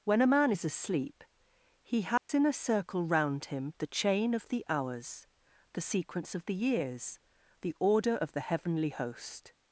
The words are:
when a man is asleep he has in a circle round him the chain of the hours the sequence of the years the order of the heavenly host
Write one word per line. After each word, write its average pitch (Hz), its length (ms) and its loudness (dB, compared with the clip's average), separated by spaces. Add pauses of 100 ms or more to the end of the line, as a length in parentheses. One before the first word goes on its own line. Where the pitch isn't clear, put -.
when 208 160 4
a 254 80 6
man 277 240 4
is 196 140 0
asleep - 600 -4 (580)
he 233 180 0
has 233 320 0
in 285 120 6
a 294 80 4
circle 196 500 0
round 151 420 2
him 139 340 -6
the 156 80 -4
chain 208 460 0
of 226 140 -4
the 240 200 -4
hours 127 580 -4 (460)
the - 80 -6
sequence - 560 -4
of 175 100 -6
the 202 80 -2
years 180 640 -2 (440)
the 170 180 -4
order 214 340 4
of 170 160 -2
the - 160 -6
heavenly 160 440 0
host - 640 -8 (180)